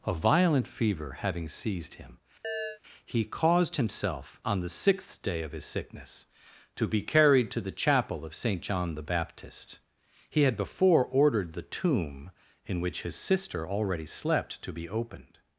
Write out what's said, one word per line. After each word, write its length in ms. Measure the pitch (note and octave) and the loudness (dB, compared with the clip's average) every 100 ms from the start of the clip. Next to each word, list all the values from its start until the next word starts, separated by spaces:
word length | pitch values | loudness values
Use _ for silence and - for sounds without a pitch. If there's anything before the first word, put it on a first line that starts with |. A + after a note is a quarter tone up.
A 120 | - | -2
violent 520 | E2+ G#2+ D#3 F3+ D3 A2+ | 2 4 6 6 4 0
fever 520 | - A2+ E2 C#2+ C#2+ | 0 0 0 -6 -4
having 280 | G2+ E2+ D#2+ | -4 -2 -6
seized 480 | - A2 F#2 D#2+ | -4 -4 -4 -6
him, 220 | - C#2 - _ _ - - - - - - | -12 -14 -18 _ _ -8 -6 -8 -10 -20 -20
he 200 | - A#2 | -4 -2
caused 500 | G#2+ - E3 F3 E3+ | -2 2 4 4 2
himself 640 | - A2+ - G2 C#2+ - - | 0 -2 0 -2 -2 -10 -8
on 160 | A#2 G2+ | -2 -2
the 80 | F2 | 0
sixth 540 | - - F#3+ - - | 2 2 2 -4 -6
day 180 | G2+ E2+ | -4 -2
of 120 | D#2 | -4
his 120 | D#2 | -6
sickness 640 | - F#2+ D2 D2 - - - _ - - _ | -4 -6 -6 -12 -12 -12 -14 _ -20 -20 _
to 120 | - G#2 | -4 0
be 140 | G#2+ | 0
carried 500 | - D#3 D3+ C3+ A2+ | 4 6 8 6 4
to 100 | A#2+ | -4
the 100 | F#2+ | -6
chapel 540 | - - C#3 - E2 D2 | -2 2 2 2 -6 -6
of 80 | |
Saint 260 | - A#2 F#2 | -4 -2 -2
John 340 | - F#2+ F2 | -2 0 0
the 80 | D#2 | -4
Baptist; 760 | D#2 F2 D#2+ - - - - - _ _ _ _ _ | -2 -2 -2 -8 -12 -12 -12 -16 _ _ _ _ _
he 140 | D#3 | 2
had 160 | C#3+ G#2 | 2 2
before 480 | F#2+ - F#3 E3 B2 | -4 2 4 4 4
ordered 480 | C3 D3 A2+ F2 | 4 4 4 -2
the 80 | E2 | -8
tomb 680 | - - F3+ B2 D#2 C#2 D#2 _ _ _ - | -8 -2 2 2 0 -6 -12 _ _ _ -4
in 160 | F2+ | -2
which 220 | F2+ - | 0 -2
his 120 | F2 - | -6 -4
sister 500 | - F#3 - E2+ D#2+ | 0 0 0 -6 -4
already 400 | G2+ G2+ E2+ D#2 | -2 0 -2 -4
slept 540 | - D#3 D3 - - | -4 0 -2 -2 -10
to 120 | - | -8
be 140 | E2 E2 | -8 -4
opened. 520 | G#2+ A#2 C#2+ C2 _ _ | -4 -4 -10 -16 _ _